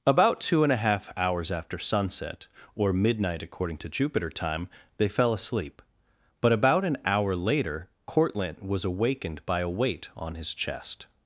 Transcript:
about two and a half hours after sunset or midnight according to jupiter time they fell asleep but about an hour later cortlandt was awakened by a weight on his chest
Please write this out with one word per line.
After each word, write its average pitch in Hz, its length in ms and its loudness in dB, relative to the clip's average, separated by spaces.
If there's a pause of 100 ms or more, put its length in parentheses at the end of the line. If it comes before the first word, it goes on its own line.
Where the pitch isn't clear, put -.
about 170 340 4
two 156 220 2
and 143 100 4
a 113 80 0
half 107 340 0
hours 90 360 0
after 85 260 -6
sunset 92 720 -4 (260)
or 101 180 2
midnight 95 520 0
according 85 340 -6
to 78 120 -10
jupiter 92 420 -2
time 82 360 -4 (300)
they 107 100 2
fell 120 240 2
asleep 104 480 -4 (640)
but 117 100 6
about 131 320 4
an 170 220 0
hour 98 300 2
later 90 520 -2 (200)
cortlandt 101 560 0
was 98 200 -2
awakened 95 600 -2
by 90 140 0
a 87 100 -2
weight 95 480 -2
on 82 160 -6
his 82 220 -8
chest - 500 -8 (200)